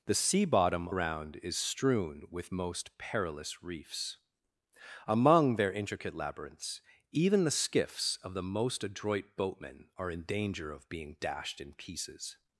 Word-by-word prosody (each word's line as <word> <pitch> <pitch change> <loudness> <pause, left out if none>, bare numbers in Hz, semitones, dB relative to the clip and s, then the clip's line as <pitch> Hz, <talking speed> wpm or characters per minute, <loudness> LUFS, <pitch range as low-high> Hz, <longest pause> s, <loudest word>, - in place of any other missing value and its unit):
The 105 - +3
sea 190 - +6
bottom 90 - +4
around 80 -5 -2
is - - -5
strewn 100 - +1
with 85 0 -9
most 90 -2 -5
perilous - - -4
reefs. 85 -4 -6 0.9
Among 130 +4 +8
their 100 -4 +3
intricate 105 0 -5
labyrinths - - -7 0.3
even 190 +5 +5
the 155 - +3
skiffs - - +2
of 95 0 -10
the 95 - -3
most 105 +5 -1
adroit 100 0 -3
boatmen 75 -5 -6
are 90 -2 -4
in 85 +1 -8
danger 95 -4 -3
of 75 0 -14
being 80 -4 -10
dashed - - -4
in 70 +1 -13
pieces. - - -8
95 Hz, 145 wpm, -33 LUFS, 85-110 Hz, 0.9 s, Among